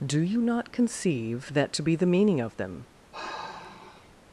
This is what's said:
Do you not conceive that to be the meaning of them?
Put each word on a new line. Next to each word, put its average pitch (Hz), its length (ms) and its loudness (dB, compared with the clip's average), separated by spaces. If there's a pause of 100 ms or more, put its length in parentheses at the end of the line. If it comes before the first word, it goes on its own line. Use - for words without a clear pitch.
Do 143 180 0
you 202 200 2
not 233 300 0
conceive 135 800 -2
that 139 200 2
to 151 100 -4
be 160 160 2
the 180 80 2
meaning 180 340 4
of 113 160 -4
them? 98 320 -8 (1500)